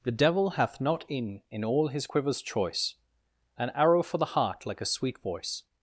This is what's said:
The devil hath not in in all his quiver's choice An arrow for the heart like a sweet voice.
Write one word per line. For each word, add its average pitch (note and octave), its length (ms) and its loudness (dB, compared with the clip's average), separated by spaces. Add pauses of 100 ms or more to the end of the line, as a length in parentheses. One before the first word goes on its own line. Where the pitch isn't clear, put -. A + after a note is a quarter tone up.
The B2 80 -2
devil E3+ 400 4
hath - 300 0
not D#3 280 0
in A2+ 420 -4
in G#2+ 120 -4
all C#3 260 2
his C#3 180 -4
quiver's C#3 360 0
choice - 540 -2 (600)
An B2 140 -2
arrow E3 300 4
for - 160 -4
the D#3 140 0
heart A2 340 0
like G#2 140 -6
a G#2 60 -6
sweet - 340 -4
voice. - 440 -8 (200)